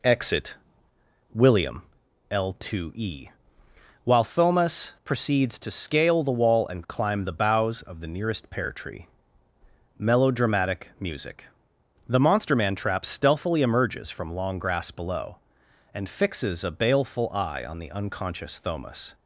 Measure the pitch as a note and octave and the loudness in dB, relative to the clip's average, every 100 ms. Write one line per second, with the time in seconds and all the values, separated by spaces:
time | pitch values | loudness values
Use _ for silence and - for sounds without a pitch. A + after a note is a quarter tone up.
0 | B2 A#2+ - D#2+ - - _ _ _ _ | 4 4 4 2 -2 -18 _ _ _ _
1 | _ _ _ A2 C3 G#2+ C#2 A1+ - _ | _ _ _ 4 6 6 2 -6 -16 _
2 | _ _ _ G2+ F#2+ F#2+ - G2+ E2 - | _ _ _ -2 -2 -4 -6 -4 -6 -6
3 | G#2+ C#2+ B1+ _ _ _ _ - - _ | -8 -8 -14 _ _ _ _ -20 -20 _
4 | - A#2+ A2+ - E3+ F3+ E3+ - - - | 2 4 4 2 4 4 2 0 -2 -10
5 | - C3 - C#3+ C3 - A2+ - - D3+ | -6 -2 0 2 0 -2 -4 -2 0 2
6 | E3 E3+ C3+ A#2+ A#2 A2+ G#2 F2+ - - | 2 2 0 2 4 4 0 -6 -8 -4
7 | G#2+ G#2 F#2 E2 G#2+ A2 A2+ A2+ - E2+ | -2 0 -2 0 2 2 0 -4 -10 -12
8 | E2 F2 A2 G#2 - - F2 - - G#1 | -8 -4 -4 -4 -6 -6 -6 -8 -12 -14
9 | - _ _ _ _ _ - _ _ - | -18 _ _ _ _ _ -20 _ _ -4
10 | G#2+ B2 C3 B2 A#2 G2+ F#2 F2+ - _ | 2 4 4 4 2 2 0 -4 -8 _
11 | F#2 C#2+ - - - _ _ _ _ _ | -6 -6 -10 -14 -20 _ _ _ _ _
12 | - B2+ D3 G#3 - B2+ G2+ G2 G#2+ F#2+ | 0 4 6 4 2 2 2 0 -2 -2
13 | - - C#3 D3+ F3+ E3 B2+ A#2 A#2+ - | -2 2 2 2 0 2 4 2 2 -2
14 | - - E2 F2 F#2+ F#2 F#2 F2 - - | -10 -8 -6 -4 -4 -2 -2 -2 -4 -4
15 | F2 F2 - F2+ _ _ _ _ _ G#2 | -4 -4 -6 -14 _ _ _ _ _ -8
16 | G2 - G3 - A2+ F2 F#2 E2 A#2 C3+ | -8 0 0 2 0 0 -2 0 2 2
17 | B2+ - A#2 G2+ F2 C#2 B1 E2 E2 G2 | 0 -4 -2 -2 -4 -6 -8 -10 -8 -6
18 | G2+ - F#2 F2 D2+ - - D#2 A1+ - | -6 -4 -6 -6 -8 -8 -6 -6 -8 -8
19 | - - | -8 -8